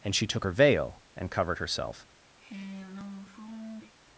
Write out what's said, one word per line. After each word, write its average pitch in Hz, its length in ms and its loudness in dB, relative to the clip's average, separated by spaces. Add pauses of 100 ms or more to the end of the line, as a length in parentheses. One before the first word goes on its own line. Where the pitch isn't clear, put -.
And 98 120 0
she 107 120 2
took - 180 -2
her 98 80 2
veil, 90 500 6 (160)
and 92 120 -4
covered 87 300 0
herself. - 480 -6 (2000)